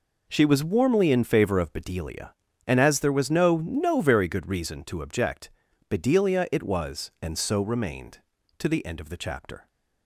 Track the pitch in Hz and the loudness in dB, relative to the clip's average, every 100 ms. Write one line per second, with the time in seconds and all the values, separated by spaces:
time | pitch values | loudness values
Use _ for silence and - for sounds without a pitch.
0 | _ _ _ - 151 143 160 220 262 220 | _ _ _ 2 4 4 2 2 2 4
1 | 175 123 113 113 101 95 85 - - 90 | 4 2 4 4 4 2 -2 -6 -8 -8
2 | 71 - - _ _ _ - 127 143 143 | -8 -12 -16 _ _ _ 0 4 4 4
3 | 147 139 131 160 180 165 160 285 339 294 | 0 0 0 2 4 2 -2 -2 0 2
4 | 151 113 90 95 87 95 82 71 - 85 | 4 4 2 -4 -4 -6 -6 -10 -10 -10
5 | 71 120 101 - - _ _ _ _ 95 | -6 -4 -4 -4 -18 _ _ _ _ -4
6 | 120 180 196 185 180 151 - 90 73 - | 2 2 2 -2 -2 -4 -2 -4 -4 -10
7 | - _ 82 80 - 104 101 120 98 65 | -14 _ -8 -6 -2 -2 0 -4 -4 -8
8 | 60 - _ _ _ _ 160 160 - 82 | -16 -20 _ _ _ _ -4 -2 -4 -10
9 | 80 87 - 65 - - _ _ _ _ | -12 -10 -8 -10 -12 -18 _ _ _ _